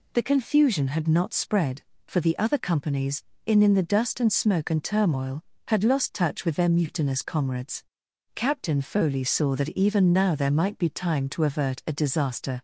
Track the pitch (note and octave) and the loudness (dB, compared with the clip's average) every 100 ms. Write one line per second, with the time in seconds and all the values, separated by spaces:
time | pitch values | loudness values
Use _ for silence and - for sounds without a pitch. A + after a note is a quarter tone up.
0 | _ A#3+ - C#4 - D4 D4 F3 C3+ D3+ | _ -4 2 0 2 4 4 2 0 0
1 | D#3 D#3+ F#3 - - G#3 C#3+ C3 _ - | 2 2 0 -4 -2 0 0 -4 _ -20
2 | _ F3 D#3 - A3 C#4+ - D#3+ D#3 C#3 | _ 0 0 0 0 -2 0 -2 0 -2
3 | C3+ C#3 - - - G#3 G#3 G3 E3+ G3+ | -2 -6 -12 -10 2 4 6 4 2 0
4 | A#3+ - A#3 - A3 F3+ - D#3+ - G#3 | 0 -2 -2 0 0 0 0 -2 0 0
5 | G3+ C3 C3 C3+ - - - G#3+ A3 C4+ | 0 0 -4 -8 -12 -20 -2 0 2 0
6 | - - E3+ - F3 D#3 F3 E3+ E3 - | -2 -2 -2 0 -4 0 2 2 0 -2
7 | C#3+ C3+ - D#3 C3+ B2+ B2+ - _ _ | -2 -2 -4 -4 -2 -4 -8 -14 _ _
8 | _ _ _ - B3 D4 - C#3+ C#3 A3 | _ _ _ -4 -4 -2 -2 -2 0 -2
9 | D#3 C3+ C3 - C#3+ C3 C#3 - G3 G3+ | 0 -2 -4 -2 0 0 -2 0 0 4
10 | F3+ F3+ F#3+ C#3+ C#3 D3 F#3+ - E3 - | 4 4 2 0 0 0 -2 -2 -4 -2
11 | F3 D3+ C#3 - D3+ C#3+ C3+ C3 - C#3 | -2 -2 -2 -2 -2 0 -2 -4 -6 -2
12 | D3 E3 C#3 A#2+ - C3 | -2 0 -2 -4 -6 -6